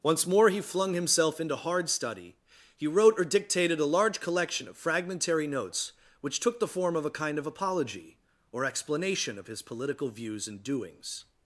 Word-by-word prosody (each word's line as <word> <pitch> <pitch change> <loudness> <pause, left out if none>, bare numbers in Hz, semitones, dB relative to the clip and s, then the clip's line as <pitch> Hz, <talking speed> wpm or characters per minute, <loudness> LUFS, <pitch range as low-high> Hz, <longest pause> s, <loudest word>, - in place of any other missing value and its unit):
Once 160 +1 +4
more 205 +5 +7
he 200 0 -2
flung 190 0 -1
himself 165 -2 +4
into 160 -2 -2
hard 175 +1 -2
study. 110 - -2 0.4
He 150 - -3
wrote 220 +7 +6
or 180 - +3
dictated 180 -4 +2
a 150 - +3
large 195 +8 +3
collection 175 -1 -1
of - - -17
fragmentary 170 -1 0
notes, 135 - -3 0.3
which 145 0 -2
took 240 0 0
the - - +1
form 180 -2 -1
of 155 -1 -1
a 150 - -2
kind 150 0 -3
of 150 - -4
apology 155 - -4 0.3
or - - -3
explanation 180 - -2
of 100 - -15
his 110 -2 -9
political 135 +3 -5
views 110 -2 -7
and 100 -2 -14
doings. 140 +1 -7
160 Hz, 185 wpm, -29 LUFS, 140-180 Hz, 0.4 s, more